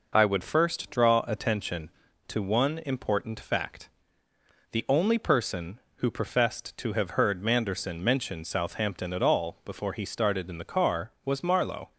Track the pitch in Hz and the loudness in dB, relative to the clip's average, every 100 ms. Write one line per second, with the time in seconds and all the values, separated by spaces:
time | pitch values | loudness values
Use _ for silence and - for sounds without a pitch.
0 | _ 110 107 98 - 156 170 - - - | _ 4 6 4 2 2 2 -2 -6 4
1 | 117 117 - 110 - 107 - 85 80 _ | 6 6 2 -2 0 -2 -2 -6 -8 _
2 | _ _ - 113 95 110 139 160 147 131 | _ _ -6 -4 2 2 2 -2 -4 -4
3 | - 104 - 110 - 95 - - - _ | 0 0 0 -10 -2 -2 -2 -12 -20 _
4 | _ _ _ _ _ _ _ 113 - 143 | _ _ _ _ _ _ _ -4 2 2
5 | 208 226 - 135 - 90 85 110 _ _ | 4 0 2 2 2 -6 -6 -10 _ _
6 | 123 - 107 - 117 - - - 117 104 | -2 -2 0 2 2 0 -14 -6 -2 0
7 | 95 - 113 92 107 120 104 92 95 85 | 0 2 0 0 0 2 0 -4 -6 -2
8 | 98 131 - 82 80 92 87 - 104 92 | 0 0 -2 -8 -4 -2 -2 -2 -4 -2
9 | 90 92 135 127 85 - - - 101 92 | -4 0 2 2 0 -8 -12 -6 -6 -4
10 | 95 - 107 95 90 82 85 185 156 85 | -8 0 0 0 -4 -8 -4 0 0 0
11 | 110 _ - 139 175 185 110 80 - | -6 _ -4 -2 0 0 0 -6 -10